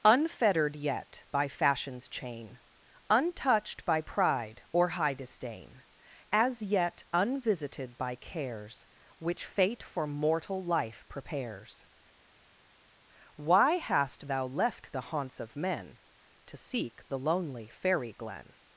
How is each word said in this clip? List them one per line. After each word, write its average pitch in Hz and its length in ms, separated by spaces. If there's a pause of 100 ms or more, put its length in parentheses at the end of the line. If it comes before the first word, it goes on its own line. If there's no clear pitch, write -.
Unfettered 208 720
yet 143 540
by 143 180
Fashion's 139 600
chain, 117 480 (540)
Untouched 262 760
by 160 160
pride 135 720
or 175 280
high 151 140
disdain, 123 720 (480)
As 233 320
yet 185 400 (100)
unvisited 180 840
by 127 180
cares 120 720 (320)
Which 170 260
fate 208 380
for 156 240
mortal 160 560
life 156 460
prepares, 120 760 (1500)
Why 185 380
hast 156 520
thou 135 200
left 165 460
the 135 220
haunts 139 260
of 113 160
men 139 440 (480)
To - 100
seek - 520
the 135 100
lonely 143 480
fairy 135 460
glen?" 101 420 (200)